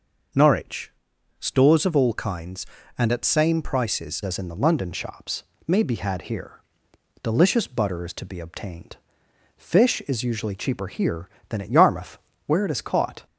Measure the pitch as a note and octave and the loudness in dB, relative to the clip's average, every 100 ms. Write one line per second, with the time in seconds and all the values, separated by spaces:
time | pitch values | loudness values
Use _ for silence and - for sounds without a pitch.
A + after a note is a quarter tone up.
0 | _ _ _ C3+ D3 F#2 - - - _ | _ _ _ 4 4 4 -2 -14 -14 _
1 | _ _ _ _ - - C#3 D#3+ F#3+ D3 | _ _ _ _ -2 4 6 6 4 2
2 | B2 - A2 F2 E2+ F#2 - - - - | 2 0 -6 -6 -8 -10 -12 -18 -16 -2
3 | A#2 A#2+ - D#3 D#3 E3 - C3 A2+ - | 0 0 0 2 2 2 0 0 0 -4
4 | D#2 - F#2+ F#2 F2+ E2+ C#3+ D#3+ F2+ E2 | -6 -6 -6 -4 -6 0 2 2 -2 -6
5 | - - - - _ _ - F#3+ E3 A2+ | -10 -12 -10 -10 _ _ 0 0 2 -2
6 | G2+ F2+ - G#2+ - - _ _ _ _ | -2 -4 -4 -8 -8 -18 _ _ _ _
7 | _ _ A#2 A2+ F#3 - - - G2+ F2 | _ _ -2 2 4 2 -2 -2 -2 -2
8 | E2+ - F#2 F2+ D#2+ - - E2+ - - | -8 -8 -10 -8 -10 -10 -10 -12 -16 -20
9 | _ _ _ _ _ _ - E3+ A#3+ - | _ _ _ _ _ _ 2 4 4 2
10 | - A#2 B2 A2 G#2+ G2 - B2 F#2 - | -4 -4 -2 -2 -4 -4 -4 -4 -6 -2
11 | F3 E2 F2 _ _ G2+ G2+ C#3 F3 F2 | -2 -2 -8 _ _ -6 2 6 6 4
12 | - - _ _ - E3 G3+ C#3 - E3+ | -10 -18 _ _ -2 0 0 -4 -2 -2
13 | - - - | -2 -6 -20